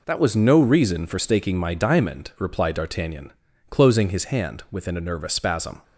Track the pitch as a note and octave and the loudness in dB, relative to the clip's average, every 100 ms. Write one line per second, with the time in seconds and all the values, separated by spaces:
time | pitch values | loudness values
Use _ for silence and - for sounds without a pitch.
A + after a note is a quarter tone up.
0 | - E3 C#3 G#2+ A2+ D#3 B2 D#3+ A2+ E2+ | -6 0 2 4 6 6 6 4 2 -2
1 | E2 F#2+ - A2 G2 F#2 E2+ E2+ G#2+ E3 | -4 -6 0 0 2 -2 -2 -2 2 2
2 | F2+ C2+ - _ F#2 - E2 D#2+ D#2+ - | 0 -6 -16 _ -6 -2 -2 -2 -6 -6
3 | E2 D2 C#2 _ _ _ _ - C3+ A2+ | -8 -10 -16 _ _ _ _ 4 6 6
4 | G2 F#2 - C3 D#2+ - - G2 F2+ F2 | 0 -2 -4 -4 -4 -8 -12 -10 -6 -6
5 | E2+ E2+ D#2+ - G2 E2+ C#2 - _ | -6 -8 -6 -4 -4 -4 -6 -12 _